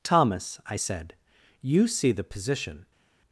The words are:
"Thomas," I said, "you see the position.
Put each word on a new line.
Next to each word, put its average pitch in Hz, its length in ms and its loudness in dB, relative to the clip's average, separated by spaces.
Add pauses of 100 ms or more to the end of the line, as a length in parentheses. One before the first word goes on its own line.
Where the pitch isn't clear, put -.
"Thomas," 127 600 2
I 104 120 -8
said, 85 380 -8 (460)
"you 170 280 2
see 147 240 2
the 98 120 -2
position. 98 640 -8 (460)